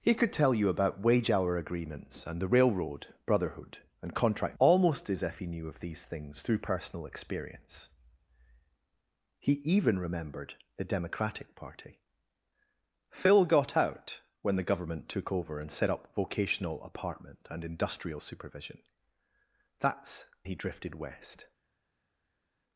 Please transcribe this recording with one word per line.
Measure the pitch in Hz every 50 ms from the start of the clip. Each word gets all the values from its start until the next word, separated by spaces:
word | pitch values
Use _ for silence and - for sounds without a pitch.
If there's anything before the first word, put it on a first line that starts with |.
He | - 220 226
could | 226 240 202 -
tell | - 151 135 123
you | 110 104
about | 98 87 85 98 92 - 92 101
wage | 117 120 127 113 -
hour | 110 95 92 90 87
agreements | 87 80 - 87 85 82 76 76 71 - - - - -
and | 82 85 85
the | 95
Railroad | 90 113 127 127 127 104 92 82 76 71 73 - - - _ _
Brotherhood | - 107 98 87 80 - - 67 - - - - _ _ _
and | - - -
contract | - - 113 104 - - 80 - -
almost | 131 147 180 190 185 170 143 - - 98
as | 98 82 95
if | 82 - -
he | 92
knew | 85 85 85 80
of | 80 76 -
these | - 87 80 - -
things | - 85 78 76 71 73 - -
through | - 113 104
personal | - - 95 87 - - - 87 78
experience. | 69 - - - - 98 82 76 - - 69 _ - - - - - _ _ _ - _ _ _ _ _ _ - _ _ _ _ _ _ _ _ _ _ _ _ _ _ _ _ _ _ _
He | - 143 143 143 -
even | 156 180 208 170 123 101
remembered | 92 90 85 87 85 80 76 71 73 71 - - _ - _ _
the | - 95
Democratic | - 107 92 85 85 - - 107 107 - - - _ _
Party. | - - 67 - - - - - _ _ _ _ _ _ _ _ _ _ _ _ _ _ _ _ _ _ _ _ _ _ _
Phil | - - - 180 202 208 185
got | 151 165 147 131 - -
out | - 123 78 65 - _ - - - _ _ _ _ -
when | 101 98
the | 92 90 -
government | 101 85 90 80 82 78 - -
took | - 101 87 -
over | 98 92 82 - 76
and | 76 76 80
set | - - 110 95
up | 90 - - - _
Vocational | - 95 - - - 101 92 - - 95 85 80 - -
Apartment | - _ - - 90 82 - - 73 71 _ _ -
and | 87 85 82
Industrial | 82 82 82 104 98 - - - 87 78 73
Supervision; | - - - - - 73 - 73 - - - - _ _ _ _ _ _ _ _ _ _ _ _ _ _ _ _ _ _ _ _
that's | - 139 - - - - - - - _ _ _ _
he | 92 92
drifted | - - - - - - 87 78
west. | 78 76 67 - - - - - - - _ _ _ _ _ _ _ _ _ _ _ _ _ _ _ _ _ _ _ _ _ _ _ _ _ _